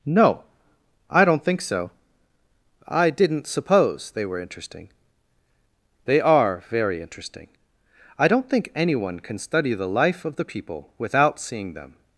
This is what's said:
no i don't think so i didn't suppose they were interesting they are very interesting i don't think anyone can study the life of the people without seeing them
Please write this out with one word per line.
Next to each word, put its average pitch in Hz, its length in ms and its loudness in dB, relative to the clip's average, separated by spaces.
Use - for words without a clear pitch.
no 156 380 4
i 190 160 6
don't 160 200 2
think 180 160 0
so 90 300 -4
i 170 220 0
didn't 156 380 0
suppose 131 640 0
they 107 140 -4
were 90 140 -6
interesting 87 500 -14
they 139 140 2
are 120 500 2
very 104 320 -2
interesting - 460 -16
i 147 100 4
don't 254 220 2
think 247 260 0
anyone 120 440 -2
can 104 180 -10
study 147 360 -2
the 95 140 -2
life 143 380 0
of 151 100 -8
the 165 100 -6
people - 460 -10
without 135 400 2
seeing 98 340 -10
them 69 220 -16